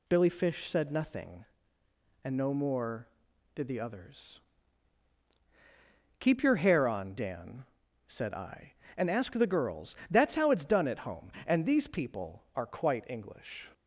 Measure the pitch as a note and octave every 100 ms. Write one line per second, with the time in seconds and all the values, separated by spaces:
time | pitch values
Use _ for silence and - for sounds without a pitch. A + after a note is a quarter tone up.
0 | _ F3 F3 - F3+ D#3 - E3+ D3 D3+
1 | D3+ G2 - F2+ - _ _ _ _ _
2 | _ _ C#3 C3 C3+ C#3 C#3+ B2+ A#2 A2+
3 | A#2 _ _ _ _ - C3 A#2+ A#2 G2+
4 | F2+ - - - _ _ _ _ _ _
5 | _ _ _ _ _ _ - _ _ _
6 | _ _ B3 C4 C#4+ G#3 F#3+ E3+ B2+ G#2
7 | F#2+ G2 G2+ F2 F2+ A#2 C3 _ _ _
8 | _ - A2+ - F#2+ - - _ - -
9 | F3 G#3 C4 A3+ A3+ F3+ A#2 D#2 D#2+ -
10 | - G3+ D4 D#4+ D#4 A3 C#3+ G3+ D3 G#2+
11 | - F2 - - - E3+ E3 D4 - -
12 | B2 G2 E2+ D#2+ _ - A#2 - D#3+ B2
13 | - A#2+ G2+ - - - - _